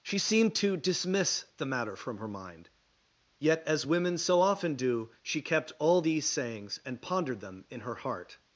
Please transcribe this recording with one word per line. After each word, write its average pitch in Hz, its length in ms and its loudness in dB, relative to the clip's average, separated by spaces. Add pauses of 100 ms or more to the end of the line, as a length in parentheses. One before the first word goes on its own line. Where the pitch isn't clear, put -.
She - 140 -2
seemed 220 380 4
to 196 220 2
dismiss 180 680 0 (120)
the 143 80 -4
matter 120 300 -2
from 110 220 -8
her 110 100 -6
mind. 92 420 -10 (720)
Yet, 160 260 4
as 151 220 0
women 175 320 2
so 180 240 4
often 185 340 2
do, 123 360 0 (120)
she - 180 -4
kept 156 380 0
all 170 220 4
these 156 260 0
sayings 113 600 -4
and 127 160 -8
pondered 143 400 -2
them 95 280 -12
in 120 120 -10
her 117 140 -6
heart. 104 420 -8 (180)